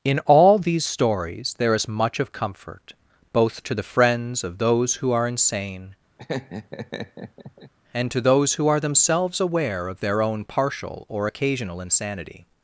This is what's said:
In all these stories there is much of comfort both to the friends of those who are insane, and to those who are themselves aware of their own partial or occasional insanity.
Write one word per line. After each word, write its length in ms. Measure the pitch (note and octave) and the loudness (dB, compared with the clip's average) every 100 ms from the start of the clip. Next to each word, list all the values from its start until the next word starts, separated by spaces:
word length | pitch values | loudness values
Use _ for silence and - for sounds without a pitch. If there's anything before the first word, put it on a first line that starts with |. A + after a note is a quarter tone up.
In 140 | C3+ C#3 | 0 0
all 360 | - D3 F#3 G#3 | 6 8 8 6
these 260 | F3 E3 | 2 -2
stories 680 | - - A#2+ G2+ E2+ G2+ B2+ - | -2 0 2 2 -4 -8 -10 -2
there 160 | A#2+ | 2
is 120 | G#2+ - | 2 0
much 320 | G#2+ A2+ - | -2 -2 -2
of 120 | C3 | -6
comfort 640 | - G#2+ G2 - - - - _ _ _ | -4 -8 -8 -16 -18 -20 -20 _ _ _
both 280 | A#2 A2+ - | 2 2 0
to 140 | - | -6
the 100 | G#2 | -6
friends 580 | - - A#2+ A#2+ A#2+ A#2+ | -2 4 4 4 -4 -6
of 140 | F2+ F#2 | -6 -2
those 380 | A#2 A#2 B2 | 2 2 0
who 160 | - C3 | -2 0
are 160 | A#2+ A#2+ | 0 0
insane, 680 | A#2+ - G#2 G2+ F#2 F#2+ - _ _ - C3 C3 G2 - - - - - - A2+ - - _ - _ _ | 0 0 0 -6 -10 -14 -20 _ _ -8 -8 -6 -12 -12 -14 -12 -10 -12 -12 -16 -16 -20 _ -20 _ _
and 160 | A#2+ B2 | -6 -4
to 80 | B2+ | 0
those 340 | B2 C3+ C#3+ | 4 4 2
who 140 | - D3+ | 0 0
are 100 | D3+ | 0
themselves 600 | D3 C#3+ - E3 F#3 - | 0 2 2 2 0 -2
aware 480 | F#3 E3+ C3+ F#2+ F2+ | -2 0 -2 -4 -6
of 100 | F#2+ | -4
their 240 | G#2 G#2+ | -2 0
own 220 | A2 A2 | 0 -2
partial 600 | G2+ - C#3 - F2+ - - | -4 -2 -2 -4 -10 -12 -8
or 180 | G#2+ | -4
occasional 560 | G#2 - C#3 C3 G#2 F2 | -4 -2 -2 -2 -6 -8
insanity. 680 | F2+ - G#2 G2+ E2 - _ _ | -4 -4 -4 -8 -10 -16 _ _